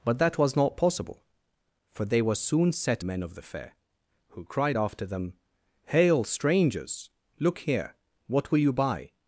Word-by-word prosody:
But 115 +1 0
that 165 0 +3
was 145 -3 +3
not 140 -1 +2
possible, 175 +1 -1 0.7
for 105 - -5
they 115 +3 +2
were 110 -1 +1
soon 155 - +2
set 140 - -2
men 90 0 -5
of 85 0 -10
the - - -15
fair, - - -13 0.5
who 90 - -15
cried 140 - 0
after 105 0 -2
them: 95 -2 -7 0.5
'Hail, 165 0 +5
strangers, 160 0 0 0.3
look - - +1
here, - - -3 0.3
what 140 +6 -1
will 155 - +5
you 145 -2 +4
buy?' 135 +1 -2
135 Hz, 170 wpm, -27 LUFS, 105-155 Hz, 0.7 s, Hail